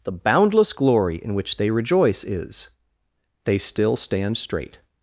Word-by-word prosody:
The - - -6
boundless 205 - +4
glory 110 -11 +2
in 105 +3 -7
which 100 - -3
they 105 +1 0
rejoice 115 - +2
is - - -6 0.8
they 100 - +2
still 105 +2 0
stand 100 +3 -2
straight. - - -6
110 Hz, 145 wpm, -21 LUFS, 100-135 Hz, 0.8 s, boundless